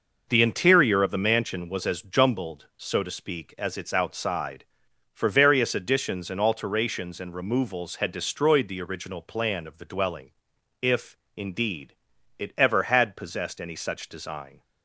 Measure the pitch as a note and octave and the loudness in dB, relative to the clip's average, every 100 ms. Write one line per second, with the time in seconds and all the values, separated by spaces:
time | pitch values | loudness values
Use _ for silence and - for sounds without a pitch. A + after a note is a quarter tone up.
0 | _ _ _ A#2 A#2 - E3+ F#3 C3 G2 | _ _ _ 4 4 4 6 8 8 4
1 | F#2+ F#2+ G#2 A#2 A2+ F2+ F2 F#2+ G2 F2 | 4 2 2 2 0 -6 -6 -4 -2 -4
2 | F#2+ C#3 C3 G2+ E2 D2+ - _ - G#2+ | 0 4 4 2 -6 -10 -20 _ -2 -2
3 | F2+ - - F2 D2+ - G2+ F#2+ E2+ F#2+ | -2 -8 -10 -10 -10 -8 -6 -6 -2 -2
4 | F2 - G2 F2 C#2+ C2+ _ _ _ _ | -2 -4 -4 -2 -4 -10 _ _ _ _
5 | _ _ A2 G#2+ C#3+ C#3 A#2 G#2 F#2 C3 | _ _ 2 6 6 6 2 -2 0 -2
6 | - F#2 E2+ F#2+ G#2+ A2 G#2 G#2+ A#2 - | 0 -6 -4 0 2 2 -2 -2 -2 -4
7 | F2+ E2+ F2+ F2 F#2+ B2+ A#2+ F#2 E2+ - | -8 -10 -10 -8 -2 -2 0 -4 -8 -4
8 | G2+ F2 - - D3+ D3 G2 F#2 F2+ F#2 | -4 -4 -8 0 2 2 0 -6 -6 -8
9 | - F2+ - A2+ A2+ F#2+ D#2+ - - F#2 | -8 -10 -8 -4 -2 -2 -6 -14 -10 -2
10 | F#2+ D#2 C2 _ _ _ _ _ B2+ B2 | -2 -4 -14 _ _ _ _ _ 0 0
11 | - _ _ - G2 F#2 A#2 D#2+ C2+ _ | -2 _ _ -8 -8 -4 -4 -4 -12 _
12 | _ _ _ - G2+ - C3 G#2+ - B2 | _ _ _ -12 -10 2 4 4 2 2
13 | A2+ - F2 F2+ E2+ - E2+ E2 - E2+ | 2 -4 -10 -6 -8 -8 -10 -8 -6 -8
14 | - D#2+ - D2+ C#2 C#2+ _ _ | -10 -12 -10 -10 -12 -20 _ _